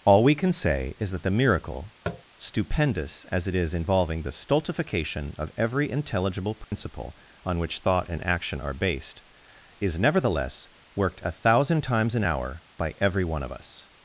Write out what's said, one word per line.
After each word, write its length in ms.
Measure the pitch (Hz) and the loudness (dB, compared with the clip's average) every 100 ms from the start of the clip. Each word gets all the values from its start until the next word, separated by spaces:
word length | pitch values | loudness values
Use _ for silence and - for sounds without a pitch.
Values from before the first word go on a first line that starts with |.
All 200 | - 101 | 8 8
we 100 | 123 | 8
can 180 | 147 185 | 4 2
say 440 | 180 - 69 65 - | 2 2 0 -2 -4
is 140 | 98 | -4
that 100 | 92 | -2
the 80 | 95 | 0
miracle, 600 | 104 131 87 - 65 98 - - - - - | 2 4 2 0 -10 -10 -10 -10 -10 -20 -10
stupendous 880 | - - 92 - 151 92 71 - - | -4 -2 0 2 2 0 -4 -8 -4
as 160 | 92 92 | -2 0
it 80 | 90 | 0
is 180 | 82 | 0
involving 480 | 85 82 95 82 80 | -2 2 2 2 -2
the 80 | 76 | -4
stultification 1040 | - - 147 151 170 - 90 78 - 73 - | -6 0 0 0 -6 -2 -4 -4 -6 -6 -6
of 140 | 78 - | -8 -2
every 340 | 113 131 147 | -2 0 -2
intelligible 640 | 139 147 98 95 92 98 | -4 -2 -2 -2 -2 -6
principle 640 | 110 - 104 - - 60 - - - | -6 -8 -8 -8 -8 -12 -12 -20 -10
on 140 | 92 85 | -4 -2
which 220 | 82 - | -2 -2
thought 280 | 95 92 87 | 2 2 0
and 160 | 82 | -6
action 360 | 90 87 - 69 | -2 -2 -2 -6
are 120 | 65 | -6
based, 500 | 69 95 71 - - - - - - - - | -2 -2 -2 -6 -12 -20 -20 -20 -20 -20 -4
is 180 | 101 82 | -2 2
nevertheless 680 | 120 175 127 76 67 - - - - | 2 2 2 0 -2 -6 -12 -18 -10
worked 260 | - 92 - | 0 0 0
a 80 | 87 | -8
thousand 480 | - 117 117 143 160 | 0 4 4 4 0
times 340 | 135 117 113 | 0 0 2
an 80 | 117 | 0
hour 400 | 95 71 64 76 - - | 0 0 -4 -8 -16 -6
by 160 | 82 - | -6 0
every 240 | 101 95 | 0 2
one 160 | 87 78 | 0 -2
of 100 | 64 | -4
us. 360 | 62 - - - - | -8 -12 -14 -16 -20